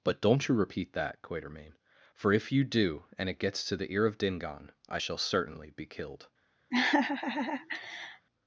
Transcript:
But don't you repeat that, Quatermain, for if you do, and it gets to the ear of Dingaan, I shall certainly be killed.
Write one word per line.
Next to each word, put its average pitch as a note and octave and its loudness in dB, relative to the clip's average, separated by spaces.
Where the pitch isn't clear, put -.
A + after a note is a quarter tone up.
But - 0
don't B2+ 6
you C3+ 4
repeat F#2+ -2
that, D#2 -4
Quatermain, D#2 -10
for G2+ 4
if A2 2
you C3+ 4
do, G#2 2
and F#2+ -2
it F2 -6
gets - -2
to G2+ -2
the F#2 -6
ear G2+ 2
of A2 0
Dingaan, D#2+ -2
I E2+ -4
shall E2+ -4
certainly D2+ -2
be D2+ -12
killed. C#2+ -12